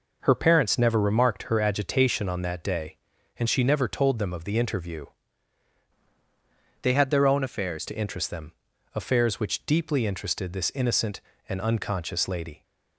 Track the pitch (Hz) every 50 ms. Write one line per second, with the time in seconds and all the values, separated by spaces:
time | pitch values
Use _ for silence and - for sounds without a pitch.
0 | _ _ _ _ - - 127 - - 160 170 160 135 - - - 120 120 110 110
1 | 101 101 104 113 127 123 104 - - - 117 110 107 104 104 107 98 - - 135
2 | 131 123 - - 104 92 90 90 90 90 87 87 _ 101 92 85 78 78 - _
3 | _ _ _ _ _ _ _ - 120 113 - - 123 127 147 147 135 110 - -
4 | 139 135 131 110 104 90 87 85 82 101 104 113 120 113 - 95 82 87 82 78
5 | 71 - _ _ _ _ _ _ _ _ _ _ _ _ _ _ _ _ _ _
6 | _ _ _ _ _ _ _ _ _ _ _ _ _ _ _ _ - 131 127 139
7 | 143 135 143 139 143 135 139 143 139 127 - - 95 90 82 78 - - - -
8 | 107 98 - 87 - - - 82 78 78 _ _ _ _ _ _ _ _ _ 113
9 | - - 131 120 120 117 104 - 110 98 - - _ - 147 170 160 - 151 135
10 | 113 104 98 - - 92 - - 98 87 87 95 - - - 135 123 123 110 -
11 | - 107 101 - _ _ _ _ _ - 98 92 92 113 117 104 - - 101 90
12 | 85 - 90 85 - - 92 87 82 82 71 - _ _ _ _ _ _ _